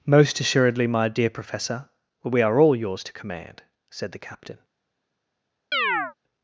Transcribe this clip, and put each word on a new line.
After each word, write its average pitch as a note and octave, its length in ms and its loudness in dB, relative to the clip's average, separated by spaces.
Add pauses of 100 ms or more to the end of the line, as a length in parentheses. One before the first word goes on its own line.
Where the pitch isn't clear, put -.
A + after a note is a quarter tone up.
"Most C#3+ 340 6
assuredly, B2 480 2
my A2+ 220 0
dear A2+ 200 0
Professor, A#2 600 -10 (340)
we A#2+ 180 0
are A2 180 2
all D3+ 160 6
yours G2+ 280 -6
to - 100 -14
command," - 520 -14 (260)
said - 220 -10
the - 60 -18
captain. - 400 -16 (1900)